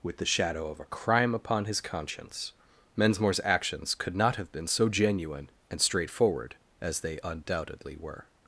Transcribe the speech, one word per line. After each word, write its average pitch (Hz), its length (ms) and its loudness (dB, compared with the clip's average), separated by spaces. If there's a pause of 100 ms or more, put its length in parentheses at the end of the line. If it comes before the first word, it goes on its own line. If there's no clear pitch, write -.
With 87 140 -6
the 95 80 -4
shadow 82 440 0
of 78 100 -10
a - 60 -12
crime 120 500 4
upon 110 300 0
his 107 160 -2
conscience - 720 -8 (420)
Mensmore's 104 480 4
actions 90 520 0
could - 220 -4
not 113 200 2
have 90 160 -8
been 82 160 -6
so 113 220 4
genuine 92 640 0 (200)
and 78 100 -6
straightforward 82 760 2 (240)
as 82 200 -2
they 80 220 -6
undoubtedly 80 760 -6
were. 76 300 -12 (200)